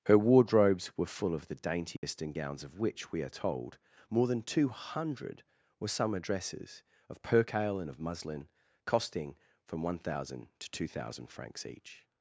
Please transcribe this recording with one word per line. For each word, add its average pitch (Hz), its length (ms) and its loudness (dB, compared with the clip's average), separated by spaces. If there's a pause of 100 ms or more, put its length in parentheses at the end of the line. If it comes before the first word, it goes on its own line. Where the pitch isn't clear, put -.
Her 107 100 10
wardrobes 107 800 6
were 90 80 0
full 85 320 -2
of 76 140 -8
the 78 80 -8
daintiest - 640 -6
and 76 120 -6
gowns 73 320 -8
of 73 160 -16
which, - 340 -2
we 80 100 -2
are 67 80 -6
told, 67 480 -4 (320)
more 120 160 4
than 120 160 -2
two 147 260 2
hundred - 720 -8 (380)
were 107 80 -4
summer 107 300 -2
dresses - 640 -8 (260)
of - 140 -16
percale 107 560 2
and 82 100 -6
of 65 100 -12
muslin, 78 500 -8 (360)
costing 80 540 -2 (260)
from 82 160 -6
one 87 180 -2
thousand 69 500 -8 (100)
to - 120 -12
two 82 160 -4
thousand 60 440 -10
francs - 340 -14
each. - 420 -16 (140)